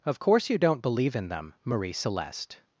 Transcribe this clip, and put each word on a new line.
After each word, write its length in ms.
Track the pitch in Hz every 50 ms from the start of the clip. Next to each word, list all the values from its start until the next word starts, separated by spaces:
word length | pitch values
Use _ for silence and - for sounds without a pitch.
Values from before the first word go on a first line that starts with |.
| _
Of 140 | 151 135
course 320 | - - 190 214 233 - -
you 80 | 240
don't 240 | 175 175 165 156 127
believe 340 | - 131 120 120 127 139 120
in 140 | 117 95 87
them, 240 | 87 80 78 78 - _ _
Marie 300 | 120 123 107 95 90 87
Celeste." 680 | - - 110 101 90 78 71 - - - _ - - _ _ _ _